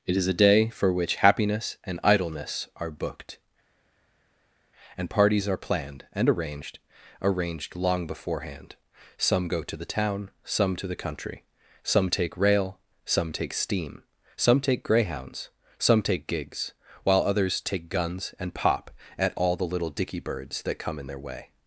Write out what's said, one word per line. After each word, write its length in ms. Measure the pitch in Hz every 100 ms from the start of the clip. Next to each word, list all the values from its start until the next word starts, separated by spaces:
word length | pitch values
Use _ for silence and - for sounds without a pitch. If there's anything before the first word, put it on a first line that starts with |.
| -
It 100 | 92
is 80 |
a 80 | 92
day 360 | 90 101 104 113
for 220 | - 95
which 260 | 90 87 -
happiness 600 | 101 - 104 107 - -
and 160 | - 87
idleness 640 | 98 104 85 76 69 - - -
are 120 | 85
'booked,' 480 | 76 78 - - - _ _ _ _ _ _ _ _ _ _ _ _ _ _ - -
and 140 | 92
parties 360 | 107 104 107 98
are 120 | 95
planned 460 | - 90 71 71 -
and 160 | 101 127
arranged 520 | 95 78 73 - - _ - - -
arranged 540 | 98 92 87 82 -
long 320 | 90 90 90 82
beforehand. 680 | - - 78 73 71 - - _ _ - -
Some 300 | - 95 87
go 160 | 85
to 140 | 78 80
the 80 |
town, 460 | 85 - 107 101 98 _
some 320 | - - 98
to 120 | 92 90
the 140 | 90
country; 420 | 80 76 - - _ _ _ _
some 260 | - 101 95
take 260 | - 87
rail; 440 | - 101 101 95 - _ _
some 260 | - - 82
take 220 | - 82
steam; 520 | - - 98 78 - _ _ _
some 240 | - - 135
take 220 | 139 123
greyhounds; 720 | - 113 98 71 64 - - _ _ _
some 240 | - 113
take 240 | 104 87
gigs; 480 | - 82 69 - - _ _ -
while 180 | - 95
others 400 | 82 101 95 -
take 300 | - 92 82
guns 420 | 95 85 90 - -
and 160 | 90
pop 340 | - 87 67 - - - -
at 140 | 92 -
all 180 | 90
the 120 | 90 87
little 240 | 90 82
dicky 280 | 73 95 87
birds 440 | 78 67 67 -
that 160 | - -
come 180 | - 78
in 80 |
their 140 | 67 69
way. 320 | 69 64 - _